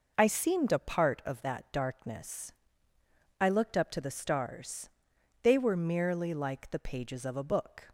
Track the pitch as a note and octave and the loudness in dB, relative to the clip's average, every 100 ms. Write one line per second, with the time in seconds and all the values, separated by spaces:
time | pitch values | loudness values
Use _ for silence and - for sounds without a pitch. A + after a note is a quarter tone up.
0 | _ - G#3+ - E4 F#4 C4+ D3 - - | _ 4 4 4 0 2 2 0 0 2
1 | D#3 A#2 - B2+ C3+ D3+ - C#3+ C3 - | 2 2 -6 -6 -6 -6 -4 -2 -2 -4
2 | A#2+ G#2+ - - - _ _ _ _ _ | -12 -12 -12 -12 -14 _ _ _ _ _
3 | _ _ _ _ F#3+ G3+ A3+ F#3 D#3+ - | _ _ _ _ 4 4 2 0 0 -2
4 | C#3 - - D3 A#2+ B2 - - - _ | -6 -6 -2 0 -2 -8 -12 -12 -14 _
5 | _ _ _ _ A#3 C4+ B3+ F3+ E3 F3 | _ _ _ _ 4 4 4 2 0 0
6 | F3 F3 E3+ D#3 C#3 C3+ - D#3 - B2+ | 0 0 -2 -2 -4 -6 -8 -6 -4 -6
7 | A#2+ C3 C3 B2+ C#3+ G3+ - - - | -6 -6 -6 -6 -2 -2 -2 -20 -20